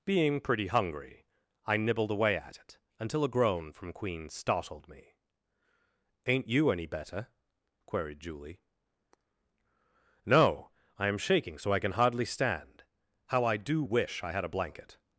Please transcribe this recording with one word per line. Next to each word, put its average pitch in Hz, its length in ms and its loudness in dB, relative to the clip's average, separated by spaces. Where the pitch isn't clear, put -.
Being 151 380 2
pretty 107 240 0
hungry, 82 600 -2
I 107 100 2
nibbled 110 320 2
away 104 260 4
at 69 220 -8
it - 220 -20
until 131 240 -2
a 139 40 0
groan 104 440 0
from 87 220 -12
Queen 82 360 -8
startled - 580 -4
me. - 260 -20
"Ain't 127 220 0
you 131 240 4
any 85 160 -2
better?" 82 400 -8
queried 76 340 -6
Julie. 78 420 -12
"No, 110 460 6
I 98 80 -2
am 101 140 0
shaking 120 400 0
so 101 120 -2
I 98 80 2
can 98 120 -2
hardly 120 340 2
stand; - 580 -4
how 127 180 0
I 110 120 2
do 143 260 -2
wish 107 420 0
I 85 80 -6
had 90 140 -2
a 82 80 -6
blanket!" 87 440 -6